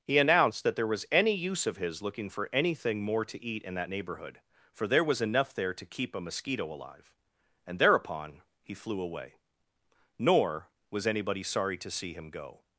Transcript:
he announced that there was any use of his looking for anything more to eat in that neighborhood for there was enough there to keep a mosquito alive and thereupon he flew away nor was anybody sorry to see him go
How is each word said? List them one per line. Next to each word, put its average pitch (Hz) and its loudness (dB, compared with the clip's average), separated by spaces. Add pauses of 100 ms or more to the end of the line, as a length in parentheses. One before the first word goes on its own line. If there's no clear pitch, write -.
he 143 2
announced 147 6
that 113 2
there 113 0
was 107 0
any 208 6
use 185 -2
of 92 -2
his 87 -4
looking 101 -4
for 104 -6
anything 131 0
more 107 0
to - -12
eat 113 -6
in 92 -8
that 87 -4
neighborhood 85 -8 (320)
for 107 -4
there 143 4
was 143 0
enough 120 0
there 92 -2
to - -12
keep 120 -8
a 98 -4
mosquito 87 -6
alive 69 -16 (520)
and 90 -8
thereupon 80 2 (220)
he 104 -12
flew 104 -6
away 82 -6 (840)
nor 110 2 (220)
was 101 -4
anybody 101 0
sorry 98 -2
to 92 -12
see 87 -8
him 80 -12
go 76 -14 (160)